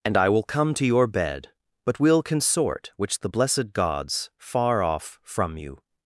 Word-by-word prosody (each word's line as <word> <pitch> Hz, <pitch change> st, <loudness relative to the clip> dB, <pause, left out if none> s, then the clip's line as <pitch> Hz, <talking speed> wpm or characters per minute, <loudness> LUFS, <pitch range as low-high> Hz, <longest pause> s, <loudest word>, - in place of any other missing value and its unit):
And 105 Hz, -1 st, +1 dB
I 95 Hz, +1 st, +5 dB
will 110 Hz, +2 st, +3 dB
come 150 Hz, +4 st, 0 dB
to 140 Hz, -, 0 dB
your 125 Hz, 0 st, +4 dB
bed, 110 Hz, -, -4 dB, 0.4 s
but 125 Hz, +4 st, -2 dB
will 160 Hz, +2 st, +6 dB
consort 150 Hz, -2 st, +1 dB
which -, -, -2 dB
the -, -, -4 dB
blessed 130 Hz, -2 st, 0 dB
gods 75 Hz, -8 st, -2 dB
far 120 Hz, -4 st, 0 dB
off 80 Hz, -3 st, -4 dB
from 80 Hz, 0 st, -4 dB
you. 70 Hz, -3 st, -13 dB
120 Hz, 180 wpm, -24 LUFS, 95-140 Hz, 0.4 s, will